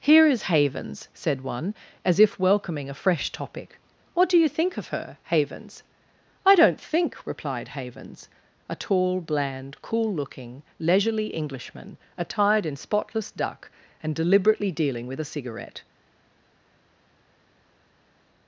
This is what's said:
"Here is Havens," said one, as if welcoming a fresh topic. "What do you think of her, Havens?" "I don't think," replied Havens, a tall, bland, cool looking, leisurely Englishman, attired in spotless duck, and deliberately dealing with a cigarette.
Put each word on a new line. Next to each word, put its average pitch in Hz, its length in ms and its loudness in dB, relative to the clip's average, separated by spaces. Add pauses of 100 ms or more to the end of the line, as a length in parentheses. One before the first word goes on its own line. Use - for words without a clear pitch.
"Here 320 220 8
is 269 240 2
Havens," 147 640 0
said 139 300 -2
one, 131 320 -4 (320)
as 175 140 4
if 208 200 6
welcoming 180 480 0
a 139 60 -8
fresh - 380 0
topic. - 480 -10 (340)
"What 359 160 4
do 359 80 6
you 320 100 6
think 359 300 -2
of 175 100 -8
her, 135 360 -6
Havens?" - 600 -2 (640)
"I 392 100 8
don't 202 240 4
think," 320 460 -2
replied 131 500 -6
Havens, - 540 -10 (400)
a 175 60 -4
tall, 185 460 0
bland, 139 600 -4
cool 226 320 -2
looking, 135 480 -8 (160)
leisurely 208 560 0
Englishman, 135 640 -8 (180)
attired 202 480 0
in 143 120 -6
spotless - 560 -4
duck, - 400 -8 (280)
and 156 140 -4
deliberately 190 560 2
dealing 131 380 -2
with 135 100 -6
a 156 60 -4
cigarette. 117 580 -10 (2750)